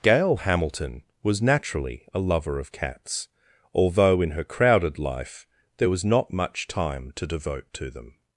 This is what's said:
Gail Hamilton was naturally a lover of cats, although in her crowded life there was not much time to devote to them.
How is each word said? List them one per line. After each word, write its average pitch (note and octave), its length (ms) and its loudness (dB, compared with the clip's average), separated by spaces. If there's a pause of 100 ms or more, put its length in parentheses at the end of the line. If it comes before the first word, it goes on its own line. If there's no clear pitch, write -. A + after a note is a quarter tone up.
Gail C#3 360 4
Hamilton D#2 640 -2 (200)
was G#2 200 0
naturally D#2 720 -2
a F#2 60 0
lover E2 380 0
of C#2 140 -8
cats, - 580 -8 (460)
although F#2 480 4
in E2 100 -2
her D#2+ 120 -6
crowded G2 540 2
life B1+ 500 -8 (300)
there G#2+ 120 2
was F#2 140 0
not A#2 280 2
much - 360 -6
time C#2 480 -6
to - 100 -6
devote D2+ 480 -6
to C#2 160 -10
them. A#1+ 280 -18 (180)